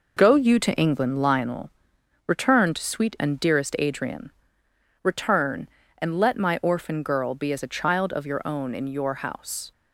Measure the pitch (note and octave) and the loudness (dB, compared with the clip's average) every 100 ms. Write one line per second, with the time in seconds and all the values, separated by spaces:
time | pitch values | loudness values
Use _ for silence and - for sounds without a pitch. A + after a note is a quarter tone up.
0 | _ - G3+ D4 A#3 A#3+ - - D#3+ C#3 | _ 4 6 8 6 4 2 2 2 2
1 | B2+ C3+ C#3 C3 A#2+ A2 - _ _ _ | 0 2 2 2 -2 -8 -12 _ _ _
2 | _ _ - F3 - C4 F3+ D#3+ - - | _ _ -4 0 4 6 4 0 -6 -2
3 | A3+ - D3 C#3 E3+ D3+ C#3+ - D3 C#3+ | -2 0 -2 0 2 2 0 -2 -2 -2
4 | B2 - - _ _ _ _ _ _ _ | -8 -8 -14 _ _ _ _ _ _ _
5 | F#3 - - F#3+ C#3 - - _ _ _ | -4 -2 2 2 2 -4 -10 _ _ _
6 | E3 E3 A3 - F#3 E3+ E3+ F3 - D#3 | -4 2 0 2 -2 0 0 -2 -2 -6
7 | D3 C3+ B2+ C3 C#3+ C#3 C3 - D#3 F3+ | -2 -2 -2 -4 -4 -4 -6 -4 0 0
8 | F#3+ D3+ C#3+ C#3 - D3 C3 G2+ C3+ C#3 | 0 -4 -4 -6 -4 -6 -6 -6 -6 -4
9 | C3+ C#3 C3+ - - - - _ _ | -4 -4 -8 -10 -12 -12 -12 _ _